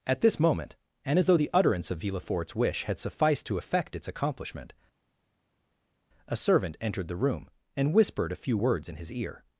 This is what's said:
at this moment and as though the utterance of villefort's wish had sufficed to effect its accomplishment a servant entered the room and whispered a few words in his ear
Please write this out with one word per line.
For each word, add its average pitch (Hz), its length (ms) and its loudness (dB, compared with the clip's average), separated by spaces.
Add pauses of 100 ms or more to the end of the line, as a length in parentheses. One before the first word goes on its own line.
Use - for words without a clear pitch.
at 131 140 0
this - 180 4
moment 147 360 2 (300)
and 147 140 2
as 180 80 4
though 185 100 6
the 151 180 2
utterance 135 380 2
of 82 100 -4
villefort's 92 540 -4
wish 104 300 -2
had 101 160 -2
sufficed 151 480 0
to 101 100 -2
effect - 380 -4
its 82 120 -8
accomplishment 78 640 -8 (1600)
a 120 80 0
servant 104 440 2
entered 101 280 -4
the 87 80 -4
room 117 320 -2 (260)
and 143 200 0
whispered 101 360 2
a 90 120 -8
few 120 140 0
words 101 340 0
in 73 80 -10
his 80 140 -8
ear 98 340 -8 (160)